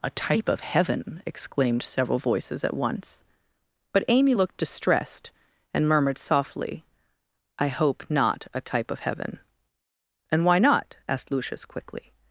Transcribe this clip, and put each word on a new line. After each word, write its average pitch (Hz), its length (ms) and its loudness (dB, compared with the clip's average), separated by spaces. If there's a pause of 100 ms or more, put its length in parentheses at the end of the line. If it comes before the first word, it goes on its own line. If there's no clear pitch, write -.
"A - 60 -4
type - 400 0
of - 120 0
heaven!" - 640 -2
exclaimed - 580 -2
several 127 360 0
voices 127 440 -2
at - 100 0
once; - 500 -6 (720)
but 196 140 2
Amy 262 260 4
looked 196 260 2
distressed, - 720 -2 (420)
and 151 160 2
murmured 139 300 2
softly, - 680 -2 (760)
"I 147 100 0
hope 139 400 -2
not 135 440 0
a 127 80 -4
type - 300 -4
of - 100 -6
heaven." - 380 -6 (920)
"And 165 140 2
why 175 140 6
not?" 214 380 2 (120)
asked - 220 -4
Lucius, - 340 -4
quickly. - 480 -12 (180)